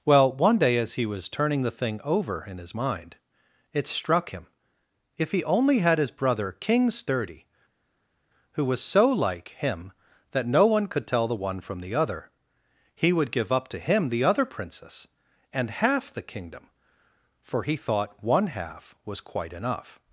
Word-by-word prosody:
Well, 140 -4 +7
one 190 - +5
day 120 - +4
as 115 -1 -1
he 120 - -1
was 100 -4 -5
turning 145 -2 0
the 120 -3 -2
thing 110 -4 -3
over 170 +8 -1
in 95 -3 -12
his 85 -1 -11
mind, - - -4 0.6
it - - -1
struck - - +2
him - - -12 0.7
if 160 +2 -2
he 185 -4 +1
only 250 - +4
had 170 -4 +4
his 145 -5 +1
brother 110 -8 -1
King 240 +3 +2
Sturdy, 130 - -3 1.1
who 150 - -1
was 130 -1 0
so 205 +6 +6
like 95 - -1
him 90 +3 -5 0.4
that 130 -3 -1
no 150 +11 +7
one 215 -2 +3
could - - -3
tell 115 -3 +1
the 120 - -2
one 95 -2 -5
from 90 +1 -9
the 90 - -9
other, - - -1 0.6
he 170 +2 +3
would 155 -9 +1
give 120 0 -1
up 130 0 +1
to - - -8
him 180 -2 +2
the 120 +1 0
other 230 - +4
princess - - -9 0.4
and - - -2
half 275 0 0
the - - -7
kingdom, 90 -8 -13 0.7
for - - -4
he 150 +2 -1
thought 105 -5 -3
one 155 - +3
half 80 - -10
was - - -5
quite - - -7
enough. - - -6
130 Hz, 180 wpm, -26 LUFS, -, 1.1 s, Well